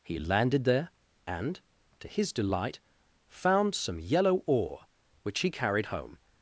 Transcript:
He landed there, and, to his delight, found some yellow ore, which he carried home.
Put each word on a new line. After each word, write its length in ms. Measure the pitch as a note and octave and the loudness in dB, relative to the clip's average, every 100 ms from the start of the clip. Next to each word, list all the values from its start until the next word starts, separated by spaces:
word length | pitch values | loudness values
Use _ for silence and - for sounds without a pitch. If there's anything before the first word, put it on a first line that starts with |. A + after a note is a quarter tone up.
He 160 | - E2 | -6 -6
landed 440 | D#2 G2 B2 C#3+ | 2 2 4 2
there, 260 | B2 B2+ E3+ _ _ _ - | 2 2 -2 _ _ _ -8
and, 320 | F2 A#2 F3+ _ _ _ _ | -6 -6 -8 _ _ _ _
to 80 | - | -8
his 260 | - G3+ | -4 -2
delight, 460 | - G2 F#2 A2+ - _ _ _ _ _ | -2 0 0 -2 -8 _ _ _ _ _
found 460 | - F3+ G3 G#3 | -2 2 4 2
some 240 | - - E2+ | -2 -6 -6
yellow 440 | E2+ D#3+ F#3+ F#3 | 0 2 4 2
ore, 400 | - C3 F2+ C#2 - _ _ _ | 2 0 0 -8 -18 _ _ _
which 180 | G#2 - | -8 -2
he 100 | F#2 | -2
carried 360 | - A2+ G2+ | 0 0 0
home. 340 | G#2+ F2 B1+ D#2 _ _ | 0 -6 -8 -18 _ _